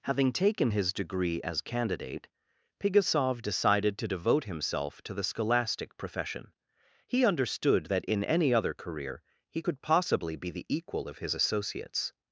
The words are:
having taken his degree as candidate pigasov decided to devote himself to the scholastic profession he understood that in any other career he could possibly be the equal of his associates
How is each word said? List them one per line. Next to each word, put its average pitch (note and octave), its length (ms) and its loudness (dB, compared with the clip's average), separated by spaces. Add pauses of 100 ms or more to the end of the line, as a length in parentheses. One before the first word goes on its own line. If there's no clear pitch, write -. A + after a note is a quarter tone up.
having C3 300 2
taken F3+ 380 2
his G2+ 240 0
degree F2+ 500 0
as E2 180 -4
candidate F#2 680 -4 (500)
pigasov D3 640 2
decided G#2 560 2
to A2+ 80 -2
devote G2 380 2
himself D2+ 580 -4
to G2 120 -8
the F#2+ 100 -2
scholastic A2+ 720 -2
profession - 560 -6 (540)
he B3+ 180 2
understood C3+ 640 2
that F#2 200 0
in G2+ 200 0
any D#3 280 2
other F2+ 220 2
career C#2+ 480 -8 (260)
he D#3+ 140 -6
could D#3 220 -4
possibly G2+ 540 0
be F2 140 -6
the E2 180 -8
equal G2 400 -4
of D2 120 -10
his E2 160 -6
associates - 760 -4 (180)